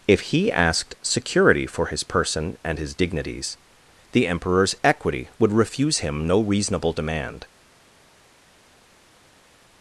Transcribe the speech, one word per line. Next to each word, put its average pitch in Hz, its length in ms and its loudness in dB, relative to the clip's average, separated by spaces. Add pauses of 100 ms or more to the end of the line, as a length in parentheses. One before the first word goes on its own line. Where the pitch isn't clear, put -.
If 95 140 6
he 151 300 0
asked - 520 0
security 110 640 2
for - 200 -4
his - 160 -6
person - 640 -2
and 78 140 -4
his 73 160 -8
dignities, 71 640 -4 (540)
the 120 160 2
Emperor's 92 460 2 (100)
equity 73 540 0
would 107 140 4
refuse 127 480 0
him 76 260 -4
no 90 140 4
reasonable 101 540 0
demand. 78 520 -6 (2250)